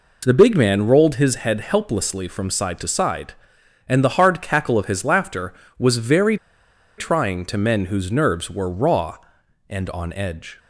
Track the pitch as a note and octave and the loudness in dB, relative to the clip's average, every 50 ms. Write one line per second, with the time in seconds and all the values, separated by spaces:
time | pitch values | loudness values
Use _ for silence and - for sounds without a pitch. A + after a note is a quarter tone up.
0 | _ _ _ _ - B2+ C3 C#3 G#3 B3+ A3 E3 A#2 G2+ G2 G2+ G#2 A2 C3 D3+ | _ _ _ _ 0 2 6 8 8 8 8 4 4 4 4 2 4 4 6 6
1 | D#3 D#3+ C3 A2+ C#3+ C3+ - - - A#2 G#2+ G2+ - - - G#3+ G#3 - A#2+ F#2+ | 6 4 4 0 0 0 0 -2 -2 -4 -4 -4 -4 -2 -2 -2 -2 -2 -4 -4
2 | - - - F#2+ F#2 F2 - - F#2+ F#2 - - G2+ F2+ F2 - - F2+ - - | -4 -4 -6 -8 -8 -8 -8 -6 -6 -4 -4 -4 -4 -6 -6 -8 -8 -6 -4 -2
3 | F#3 D3 F2 D2+ D#2 - - _ _ _ _ _ _ _ _ _ _ - B2+ C3+ | -2 -4 -4 -8 -10 -14 -18 _ _ _ _ _ _ _ _ _ _ 0 0 2
4 | C3 B2+ - - F#3 F#3+ F3 E3 - - D3+ D3+ - - A#2+ G#2+ G2 - G2+ F#2 | 2 2 4 4 4 4 4 0 -6 -2 -2 -2 0 2 0 0 0 -2 -6 -4
5 | - C3+ E3+ G3 F3+ - - F#2+ F2+ F2+ - - - _ _ - B2 B2+ A#2+ A#2+ | 0 0 0 0 -2 -4 -8 -8 -8 -10 -14 -18 -20 _ _ 0 0 2 2 0
6 | A2 A#2 D3 F3+ G3+ G#3+ A3 - _ _ _ _ _ _ _ _ _ _ _ - | 0 2 2 2 4 0 -2 -4 _ _ _ _ _ _ _ _ _ _ _ -16
7 | - - E3+ D#3+ C3+ G2 F#2 F2+ F2+ - - G2+ G2+ A#2 A2+ G#2 F#2+ F2 G#2 G2 | -4 -2 -2 -2 0 -2 -4 -6 -6 -6 -4 -2 0 0 0 0 -2 -2 -2 -4
8 | F2+ F2+ A2 C#3+ D#3 A#2+ E2+ E2+ - - F2 G2 F#2+ F#2 F2 F#2 B2+ E3+ E3 G2 | -4 -2 -2 0 0 0 -2 -4 -8 -10 -8 -6 -6 -6 -4 -2 0 0 0 0
9 | D#2+ D#2+ - - _ _ _ _ _ _ _ _ _ _ G#2 F#2+ F#2 F2 - F2+ | -2 -6 -12 -18 _ _ _ _ _ _ _ _ _ _ -8 -8 -6 -6 -8 -8
10 | E2+ E2+ E2 F#2+ G2+ F#2 D#2+ E2 - - - - _ | -8 -8 -8 -6 -8 -8 -8 -10 -14 -18 -20 -20 _